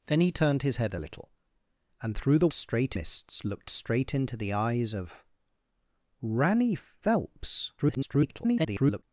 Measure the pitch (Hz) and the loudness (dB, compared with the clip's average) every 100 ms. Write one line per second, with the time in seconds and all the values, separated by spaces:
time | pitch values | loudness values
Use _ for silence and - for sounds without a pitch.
0 | - 151 180 - 151 139 135 113 110 90 | 0 2 2 2 2 2 0 0 -2 -4
1 | 76 - - _ _ _ _ _ _ _ | -10 -14 -20 _ _ _ _ _ _ _
2 | 120 107 135 151 170 - - 117 131 95 | -6 -2 2 4 4 0 -2 -2 0 -4
3 | 80 - - - - 101 - - - 117 | -4 -6 -6 -6 -6 -6 -4 -4 0 -2
4 | 135 139 131 110 101 101 113 120 117 107 | 0 -2 -2 -4 -4 -2 0 0 -2 -4
5 | 87 - _ _ _ _ _ _ _ _ | -8 -14 _ _ _ _ _ _ _ _
6 | _ _ 113 113 151 226 247 185 - _ | _ _ -4 2 4 4 2 0 -6 _
7 | 208 220 - _ - - - _ 143 131 | 0 2 0 _ -8 -6 -8 _ 0 0
8 | 135 139 156 - 233 240 - 98 139 107 | 0 2 0 0 0 0 0 2 2 2
9 | _ | _